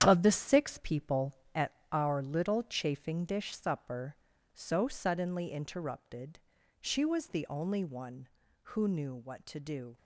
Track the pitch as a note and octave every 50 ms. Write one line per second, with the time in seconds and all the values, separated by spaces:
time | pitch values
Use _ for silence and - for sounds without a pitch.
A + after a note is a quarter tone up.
0 | - - F#3+ F3 F3 G#3+ G3+ - - - - C#4+ C#4+ - - - - - D#3 C#3+
1 | - - C#3 C3+ C3+ C#3 - - _ - _ D#3 C#3+ - _ _ _ _ - D3+
2 | D3 D3 C#3+ C#3 C3+ C3+ D3 E3 F3 G3+ G#3 A#3 A#3 - - - - D3+ C#3+ -
3 | - D#3+ D#3+ E3+ F3 - G3 G#3 - - - - - F3 C#3+ - _ - B2+ B2
4 | B2+ C#3+ - _ _ _ _ _ _ _ _ - - - E3 F3+ A3 C#4 - -
5 | - F#3+ F3 E3+ F3+ F3+ F3+ F3+ F3 - - D3 D3+ - - F3 D#3+ C#3+ A#2+ -
6 | _ _ - A#2+ B2+ D3+ E3 - _ _ _ _ _ _ _ _ - - - C4+
7 | D4 D#4 E4 E4 C#4+ - - E3 - - C#3+ C#3+ D#3+ F#3 G3+ G3+ F#3+ D#3 B2+ B2
8 | B2+ B2 B2 C3 C3 - _ _ _ _ _ _ _ - - A3 G#3+ G3+ F#3 D#3
9 | C#3+ C#3 B2+ B2 A#2 C3 B2+ - - - - D#3 C#3+ D#3 D3+ C3+ B2 A#2+ A#2 _
10 | _